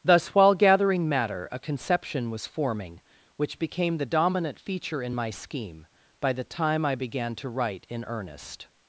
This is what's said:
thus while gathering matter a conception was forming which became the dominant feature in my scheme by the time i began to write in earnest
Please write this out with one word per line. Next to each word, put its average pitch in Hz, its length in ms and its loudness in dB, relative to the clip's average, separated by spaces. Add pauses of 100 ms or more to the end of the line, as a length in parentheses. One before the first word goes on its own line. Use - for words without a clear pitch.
thus 175 300 6
while 196 220 8
gathering 190 520 4
matter 107 440 -2
a 131 80 -6
conception 143 720 -2
was 110 160 -8
forming 107 540 -4 (340)
which - 240 -4
became 170 380 -2
the 147 80 -2
dominant 165 540 0
feature 175 420 -6
in 120 140 -4
my 117 160 -2
scheme 95 560 -10 (340)
by 135 120 0
the 123 120 -4
time 156 420 0
i 135 100 0
began 120 400 -4
to 135 140 -8
write 113 400 -4
in 117 160 -6
earnest 95 640 -10 (200)